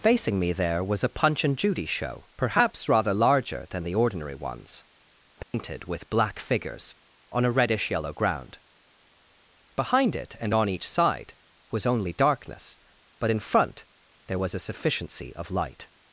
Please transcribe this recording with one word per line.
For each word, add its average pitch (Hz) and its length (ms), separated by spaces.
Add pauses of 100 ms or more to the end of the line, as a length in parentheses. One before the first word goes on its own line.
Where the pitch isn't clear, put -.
Facing 214 380
me 87 120
there 85 320
was 101 200
a 127 120
Punch 151 280
and 143 120
Judy 131 300
Show, - 400 (100)
perhaps - 540
rather 107 240
larger 117 560
than 90 140
the 87 100
ordinary 92 400
ones, 64 500 (560)
painted - 460
with 87 240
black 110 300
figures - 560 (360)
on 123 140
a 123 60
reddish 117 400
yellow 78 200
ground. 80 460 (1160)
Behind 240 400
it - 260
and 107 140
on 107 160
each 92 180
side 107 460 (360)
was 110 160
only 107 280
darkness, - 640 (420)
but 113 100
in 110 100
front - 440 (440)
there 95 120
was 92 160
a - 60
sufficiency - 760
of 87 160
light. 85 380 (240)